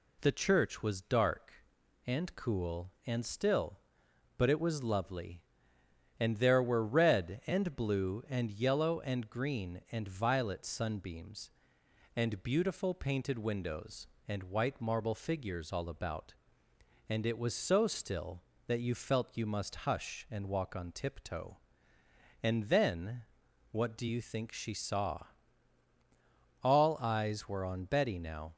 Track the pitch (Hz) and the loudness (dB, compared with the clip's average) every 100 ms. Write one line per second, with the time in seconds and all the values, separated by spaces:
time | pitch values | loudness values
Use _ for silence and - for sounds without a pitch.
0 | _ - 143 - - 190 113 - 107 95 | _ 0 0 2 4 4 4 0 -2 -2
1 | - 120 98 - - - _ _ _ _ | 2 4 4 2 -10 -20 _ _ _ _
2 | - 131 175 - 127 98 87 85 90 _ | -2 -2 -2 -4 -2 0 0 -4 -8 _
3 | - 117 117 - 202 156 - 98 _ _ | -4 -2 -4 -2 2 2 0 -8 _ _
4 | _ _ _ - 123 156 165 151 120 101 | _ _ _ 0 2 4 0 -2 0 0
5 | 90 90 90 87 _ _ _ _ _ _ | 0 -8 -8 -12 _ _ _ _ _ _
6 | _ _ 113 104 127 131 123 120 107 139 | _ _ 0 4 6 6 6 2 4 4
7 | 165 113 85 101 - 190 180 139 110 101 | 6 4 0 -8 -2 0 0 -2 2 2
8 | 95 104 - 127 117 101 127 139 160 170 | 2 -2 -2 -2 -2 0 2 2 2 0
9 | 139 123 117 117 143 127 92 90 - 117 | -2 -4 -4 -4 -2 -2 -4 -8 -6 -6
10 | 101 92 113 135 117 90 - - 113 107 | -6 -2 2 2 0 -4 -8 -4 -2 -2
11 | 90 82 90 104 - _ _ _ _ _ | -6 -10 -12 -14 -16 _ _ _ _ _
12 | - - 117 101 120 143 185 - 185 175 | -8 -2 0 -2 0 2 2 0 -4 -2
13 | 139 135 135 120 110 101 85 78 - - | -2 -2 -2 -2 0 -2 -2 -4 -8 -16
14 | - - - 101 92 101 127 - 113 113 | -18 -18 -8 -6 -2 0 0 0 0 2
15 | 110 107 - 165 113 87 80 90 85 78 | 0 -2 -2 -4 -2 -4 -2 -4 -4 -4
16 | 87 78 - - _ _ _ _ _ - | -4 -4 -8 -20 _ _ _ _ _ -20
17 | - 110 110 110 120 - - 190 226 - | -4 0 0 0 -2 -2 4 4 4 0
18 | - 90 82 87 _ _ - 120 120 120 | -4 -4 -4 -10 _ _ -2 0 0 -2
19 | - 131 120 - 110 104 98 - - 104 | 2 2 2 -2 -2 -2 -4 -4 -2 -2
20 | - - - 107 98 98 92 92 87 - | -4 -12 -8 -6 -2 -2 -2 -6 -8 -6
21 | 82 - - 82 90 95 _ _ _ _ | -6 -6 -8 -8 -8 -16 _ _ _ _
22 | _ _ - - 113 113 104 190 180 85 | _ _ -20 -4 0 0 2 4 4 0
23 | 92 123 - _ _ _ _ 110 117 110 | -6 -8 -12 _ _ _ _ -2 -2 -2
24 | 117 120 - 110 117 - - 104 - 101 | -4 -4 -4 -8 -6 -8 -8 -8 -4 -2
25 | 98 73 - _ _ _ _ _ _ _ | -2 -4 -10 _ _ _ _ _ _ _
26 | _ _ _ _ _ _ 127 143 156 151 | _ _ _ _ _ _ 6 8 6 4
27 | 117 110 107 107 - 98 92 92 92 139 | 0 2 0 -2 -4 -4 -2 -4 0 2
28 | 131 90 80 78 78 | 2 -2 -6 -6 -8